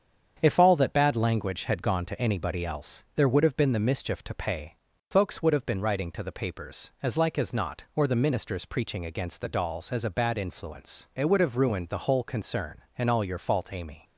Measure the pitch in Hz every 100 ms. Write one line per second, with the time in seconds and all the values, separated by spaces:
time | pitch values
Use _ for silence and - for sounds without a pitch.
0 | _ _ _ _ 156 - 185 160 127 143
1 | 147 117 113 113 98 90 - 101 113 92
2 | 90 - 117 95 90 87 85 76 - -
3 | _ - 135 135 151 - 143 113 110 135
4 | - 90 - - - 82 76 _ _ _
5 | _ 190 202 - 160 143 - 98 107 101
6 | 87 - 87 - 95 - 76 - - _
7 | 131 156 160 - 117 117 82 - - -
8 | 143 127 147 123 - 92 - - 117 98
9 | 85 82 87 - 90 101 85 82 - 123
10 | 104 90 117 113 92 - 80 76 - -
11 | - - 151 190 165 117 131 98 87 101
12 | - 131 - 117 - 113 82 - _ -
13 | 120 117 95 90 - 101 - 92 80 73
14 | _